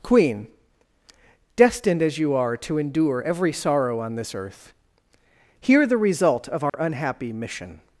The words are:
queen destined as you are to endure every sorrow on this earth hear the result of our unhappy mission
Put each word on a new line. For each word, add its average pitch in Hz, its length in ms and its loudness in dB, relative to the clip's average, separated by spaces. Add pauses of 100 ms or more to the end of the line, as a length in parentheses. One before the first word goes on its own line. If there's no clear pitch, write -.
queen 131 440 2 (1080)
destined 220 460 4
as 156 160 0
you 151 160 0
are 120 240 0
to 156 200 -4
endure 147 440 0
every 170 320 -2
sorrow 135 460 0
on 113 160 -6
this 113 200 -8
earth 98 380 -12 (840)
hear 285 260 4
the 240 120 0
result 175 520 2
of 151 140 -4
our 143 160 -4
unhappy 139 520 -4
mission 92 500 -12 (200)